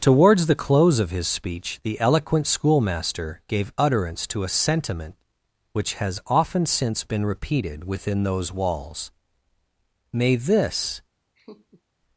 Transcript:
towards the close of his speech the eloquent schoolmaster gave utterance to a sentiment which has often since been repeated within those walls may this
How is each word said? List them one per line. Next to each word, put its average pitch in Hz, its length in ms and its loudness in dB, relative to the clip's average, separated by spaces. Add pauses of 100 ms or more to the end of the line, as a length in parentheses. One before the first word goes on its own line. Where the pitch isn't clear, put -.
towards 165 460 6
the 151 80 4
close 147 420 4
of 95 140 0
his 87 160 -4
speech - 560 -8
the 110 160 -4
eloquent 147 480 2
schoolmaster 90 1000 0
gave 101 300 -2
utterance 110 500 0
to 101 180 -4
a - 100 -6
sentiment 95 640 -2 (560)
which - 220 -4
has 95 320 -4
often 165 380 2
since - 380 -2
been 104 220 -2
repeated 92 580 -4
within 98 400 -2
those 92 300 -2
walls 80 580 -4 (1040)
may 123 240 2
this 139 640 0 (1160)